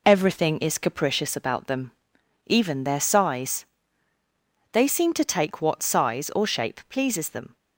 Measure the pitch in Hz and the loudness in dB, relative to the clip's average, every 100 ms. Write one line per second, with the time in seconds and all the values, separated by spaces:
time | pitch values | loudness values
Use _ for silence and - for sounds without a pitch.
0 | 208 202 190 - 160 156 156 - - - | 6 6 4 2 0 0 -2 -2 -4 -2
1 | 143 - 147 - 135 123 - 131 127 _ | -2 -2 -4 -4 -2 -4 -2 -4 -6 _
2 | _ _ _ _ - 226 190 139 135 143 | _ _ _ _ 0 2 2 -2 -2 -2
3 | - 208 180 127 131 - - _ _ _ | 2 4 2 -2 -6 -8 -10 _ _ _
4 | _ _ _ _ _ _ _ 214 277 - | _ _ _ _ _ _ _ 0 0 2
5 | 339 320 302 185 156 - 156 - - 180 | 0 0 -2 0 -2 -2 -2 -2 -2 0
6 | 131 120 - - 214 - 113 - - 262 | 0 -2 -4 -2 -2 -2 -4 -8 -10 -4
7 | 269 190 151 - - _ _ | -2 -4 -6 -10 -14 _ _